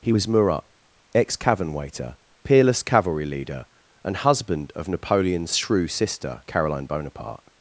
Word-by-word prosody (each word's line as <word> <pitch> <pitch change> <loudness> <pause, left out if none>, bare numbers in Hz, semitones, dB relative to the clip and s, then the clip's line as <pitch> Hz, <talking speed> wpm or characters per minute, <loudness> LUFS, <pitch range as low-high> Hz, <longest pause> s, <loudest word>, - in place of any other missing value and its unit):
He 115 - 0
was 110 -1 +2
Murat, 110 -3 +3 0.5
ex - - +3
cavern 85 -5 0
waiter, 70 -4 -9 0.3
peerless 130 -3 +6
cavalry 85 -10 +2
leader, 70 -2 -8 0.4
and 95 +1 -5
husband 110 - 0
of - - -9
Napoleon's 90 -4 0
shrew 85 -4 +1
sister, - - -4
Caroline 75 -3 -2
Bonaparte. 75 0 -9
85 Hz, 135 wpm, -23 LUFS, 75-110 Hz, 0.5 s, peerless